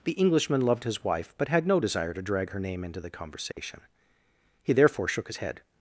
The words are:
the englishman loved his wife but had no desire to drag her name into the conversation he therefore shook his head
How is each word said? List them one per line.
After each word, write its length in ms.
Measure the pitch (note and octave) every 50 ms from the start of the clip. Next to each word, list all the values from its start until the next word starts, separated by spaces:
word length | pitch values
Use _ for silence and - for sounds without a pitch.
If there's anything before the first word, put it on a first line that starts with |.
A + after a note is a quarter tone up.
| _
the 100 | E3 E3
englishman 480 | F#3+ F#3+ F#3+ E3 D#3 - - D3 C3
loved 220 | B2+ A#2+ A#2+ A#2 -
his 200 | A#2+ G#2+ - -
wife 320 | G2+ E2 E2 E2+ - _
but 120 | - C#3+ C#3
had 180 | D#3+ E3+ D#3+
no 120 | F#3 G3
desire 360 | F3 - G2 - F#2 E2 E2+ E2
to 80 | F#2+
drag 300 | F#2+ G2 G2+ F#2+ F#2+ F#2
her 80 | - G2
name 260 | F#2+ F#2+ F#2 F2+ F2+
into 160 | F2 E2 F#2+
the 80 | E2 E2+
conversation 720 | - - E2+ D#2+ - - - - - - - - - - - _ _ _ _ _ _ _ _ _ _ _ _ _ _ _
he 100 | _ -
therefore 380 | C3 B2 C#3+ D3+ - - F#2+ -
shook 180 | - - -
his 100 | - -
head 260 | - - D#2+ - - _ _ _ _